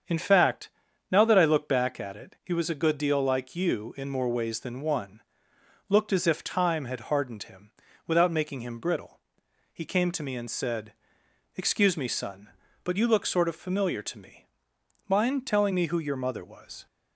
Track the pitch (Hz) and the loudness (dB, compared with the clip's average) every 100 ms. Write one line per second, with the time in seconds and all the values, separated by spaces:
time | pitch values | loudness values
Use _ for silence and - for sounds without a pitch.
0 | _ 165 - 196 147 - - _ _ _ | _ -4 4 6 6 2 -16 _ _ _
1 | _ 196 220 202 156 151 - 131 127 - | _ 4 6 6 6 4 2 0 0 -4
2 | 101 101 123 _ - 170 165 147 160 143 | -10 -10 -16 _ -4 -4 -2 0 0 0
3 | 143 143 135 131 131 170 185 110 110 - | 0 2 2 0 -4 -2 0 0 -4 -8
4 | 139 135 123 120 113 110 123 123 156 135 | -6 -2 -2 0 -2 -4 -8 -6 -2 -2
5 | 98 104 _ _ _ _ _ _ _ 202 | -4 -16 _ _ _ _ _ _ _ 2
6 | 208 185 175 151 - - 180 160 123 127 | 2 0 2 0 -2 0 0 0 -4 -8
7 | - 147 131 107 - 95 107 _ _ _ | -2 -2 0 -8 -12 -18 -20 _ _ _
8 | - 165 175 160 151 135 120 117 123 117 | 0 4 4 2 -2 -6 -8 -6 -4 -4
9 | - _ _ _ _ _ _ - 160 185 | -6 _ _ _ _ _ _ -10 -2 0
10 | 180 175 143 127 117 - 127 117 107 _ | 0 -2 -6 -6 -8 -4 -2 -4 -6 _
11 | _ _ _ _ _ - - - 202 165 | _ _ _ _ _ -6 -4 2 2 2
12 | 127 - 110 95 104 _ _ _ - 180 | -4 -4 -6 -10 -20 _ _ _ -4 -2
13 | 233 214 - 185 165 160 - 196 190 110 | 2 2 2 0 0 -2 -6 -2 -2 -2
14 | - 107 95 - _ _ _ _ _ _ | -8 -12 -18 -20 _ _ _ _ _ _
15 | - 196 233 277 262 208 202 185 165 170 | -2 0 2 -2 0 2 2 2 0 0
16 | 147 135 127 113 90 104 - - - _ | -2 -2 -2 -4 -10 -18 -18 -20 -20 _
17 | _ | _